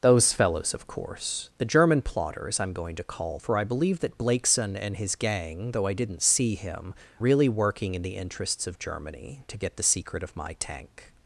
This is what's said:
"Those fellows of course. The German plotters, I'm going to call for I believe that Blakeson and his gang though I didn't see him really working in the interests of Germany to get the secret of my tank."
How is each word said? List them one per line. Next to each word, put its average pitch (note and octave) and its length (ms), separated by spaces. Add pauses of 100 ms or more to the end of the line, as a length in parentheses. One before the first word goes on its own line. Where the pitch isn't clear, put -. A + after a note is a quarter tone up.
"Those B2 320
fellows E2 400
of - 140
course. - 720
The B2 60
German D3+ 360
plotters, - 580
I'm F#2+ 140
going E2+ 220
to E2+ 80
call D#2+ 360
for A2 200
I G#2+ 60
believe D3+ 360
that - 180
Blakeson A#2 580
and G2+ 200
his G2 180
gang G2 580
though G#2 140
I G2 80
didn't G2 280
see A#2 320
him F2+ 400 (240)
really C3+ 300
working G#2 460
in F2 80
the F#2+ 140
interests F#2 500
of F2+ 120
Germany D#2+ 680
to - 100
get F#2+ 200
the - 60
secret - 400
of - 120
my D#2 200
tank." - 580 (120)